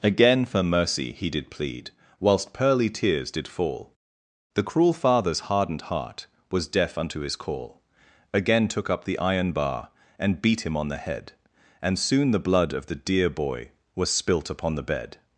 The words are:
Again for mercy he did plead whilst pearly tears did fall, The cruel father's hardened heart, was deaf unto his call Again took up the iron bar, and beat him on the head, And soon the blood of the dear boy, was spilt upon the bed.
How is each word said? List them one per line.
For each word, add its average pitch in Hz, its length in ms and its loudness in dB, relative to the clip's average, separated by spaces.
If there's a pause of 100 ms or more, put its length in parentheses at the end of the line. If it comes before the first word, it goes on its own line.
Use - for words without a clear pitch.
Again 120 420 6
for 98 180 0
mercy 85 480 0
he 87 180 -4
did 73 200 -4
plead 67 420 -8 (280)
whilst 98 340 2
pearly 127 360 2
tears 82 420 -2
did 76 160 -6
fall, - 440 -6 (640)
The 104 80 2
cruel 165 320 4
father's 120 480 2
hardened 98 400 0
heart, 67 440 -6 (240)
was 87 180 -2
deaf 90 300 0
unto 80 220 -4
his 71 160 -6
call 65 440 -8 (540)
Again 110 340 4
took 101 220 -4
up 90 140 -2
the - 140 -2
iron 92 340 0
bar, 69 380 -4 (300)
and 95 240 0
beat 113 240 2
him 78 100 -2
on 76 120 -2
the 71 80 -4
head, - 360 -8 (480)
And 92 180 0
soon 139 320 2
the 104 80 2
blood 90 340 2
of 69 140 -6
the 85 80 -6
dear 90 340 0
boy, 67 400 -4 (260)
was 90 160 -2
spilt 87 400 0
upon 82 240 -4
the 73 80 -4
bed. 62 360 -6 (180)